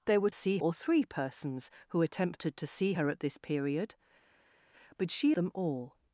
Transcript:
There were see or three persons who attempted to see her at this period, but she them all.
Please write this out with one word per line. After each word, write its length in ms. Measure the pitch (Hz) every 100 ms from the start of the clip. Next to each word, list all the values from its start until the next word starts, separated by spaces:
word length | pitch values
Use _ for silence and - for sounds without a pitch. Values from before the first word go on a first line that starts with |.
There 140 | - 208
were 100 | 202
see 280 | - 185 202
or 160 | 165
three 320 | 165 - 330
persons 640 | - - 135 - 147 131 - - -
who 120 | 170
attempted 560 | 165 - 180 - 165 -
to 100 | 156
see 280 | - 190
her 160 | 170 147
at 100 | -
this 180 | 147 -
period, 580 | - 147 139 147 220 - _ _ _ _ _ _ _ - - -
but 120 | 180
she 240 | - 285
them 180 | 302 175
all. 420 | - 175 131 123 _ _